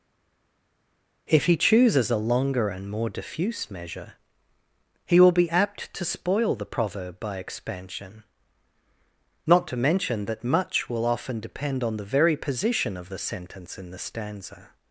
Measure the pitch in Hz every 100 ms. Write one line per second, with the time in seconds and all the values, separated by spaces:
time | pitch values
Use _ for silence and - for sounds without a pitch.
0 | _ _ _ _ _ _ _ _ _ _
1 | _ _ - 151 - 170 - 226 247 143
2 | 117 113 110 123 139 127 107 92 98 104
3 | 113 98 - - 202 220 - 92 85 -
4 | 95 - _ _ _ _ _ _ _ _
5 | - 175 180 175 170 170 202 - - -
6 | 175 - - 202 220 113 104 - 107 101
7 | 90 92 107 95 - - - 95 95 -
8 | 98 104 _ _ _ _ _ _ _ _
9 | _ _ _ _ - 175 180 120 131 190
10 | - 110 101 110 120 160 180 - - 117
11 | 117 120 - 113 101 - 143 131 120 110
12 | 101 135 165 156 - 123 214 233 117 92
13 | 90 98 - 101 90 98 90 - 90 90
14 | - - 104 104 - - - _ _